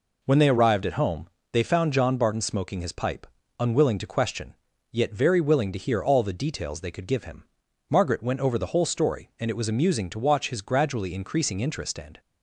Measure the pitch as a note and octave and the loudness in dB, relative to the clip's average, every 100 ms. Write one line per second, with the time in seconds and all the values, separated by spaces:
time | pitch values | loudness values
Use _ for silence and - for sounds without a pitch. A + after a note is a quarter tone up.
0 | _ _ - C#3 D3 A#2+ A#2 G#2 F#2+ G2+ | _ _ 2 6 6 6 6 4 0 0
1 | C3 D#2+ F2 _ _ A#2 A2+ E3+ E3 C3+ | -2 -2 -10 _ _ -2 2 2 2 2
2 | B2+ B2+ A2+ A2 - G#2 F#2 F#2+ E2+ - | 2 2 0 0 -4 -4 -4 -6 -8 -4
3 | G2 - - _ _ - A#2+ A#2 C#3+ G2+ | -6 -6 -14 _ _ -4 0 4 4 2
4 | G2+ - B2 - C2+ - _ _ _ A2+ | -2 -2 -2 -4 -14 -16 _ _ _ -2
5 | A2 G2+ C#3+ F#3 D3 D3+ G2 F#2 - G#2+ | -2 2 2 4 2 2 0 -4 -2 -2
6 | G#2+ C3+ G2+ F2+ D3 - D2 D#2 F2+ - | 2 2 2 -4 -6 -4 -8 -6 -8 -10
7 | F#2 B2+ - B1 _ _ _ _ _ D3+ | -4 -4 -4 -16 _ _ _ _ _ 2
8 | D#3+ A#2 A#2+ C3 C3+ A#2 F2 F3 E3+ - | 2 0 -2 0 0 0 0 0 0 0
9 | D3 C#2+ - _ A2+ G#2+ A2 A2 F3+ C3 | -2 -2 -12 _ -4 -2 -2 0 2 0
10 | F2+ A2 C3 B2+ - A2+ - B2+ D3+ A#2+ | -4 -4 0 0 -2 -8 -2 0 0 -2
11 | F#2 F2+ F#2+ E3 - F#2+ C3+ - D#2 - | -4 -6 -4 -4 -2 -4 -4 -6 -8 -10
12 | C#2+ - _ _ | -12 -20 _ _